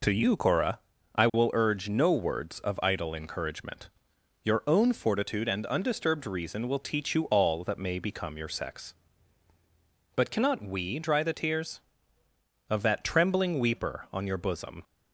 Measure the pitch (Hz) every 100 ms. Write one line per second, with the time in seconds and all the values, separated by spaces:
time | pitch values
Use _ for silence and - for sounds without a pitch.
0 | - 101 226 220 - 85 78 - _ _
1 | _ 107 117 117 117 113 110 101 98 107
2 | 170 143 82 60 82 - 101 95 95 92
3 | 82 80 78 - 80 76 - - - _
4 | _ _ _ _ 110 110 - 180 247 233
5 | 110 98 101 107 113 101 110 143 202 -
6 | 165 160 - 90 82 107 120 135 - 147
7 | - 156 156 107 90 82 90 - 92 90
8 | 101 - 82 78 78 - 69 - - _
9 | _ _ _ _ _ _ _ _ _ _
10 | _ - 123 - 269 277 101 95 90 139
11 | 160 147 156 165 156 160 165 - _ _
12 | _ _ _ _ _ _ _ 107 110 104
13 | - 160 180 185 185 156 120 117 80 -
14 | - 98 98 95 95 87 - - - _
15 | _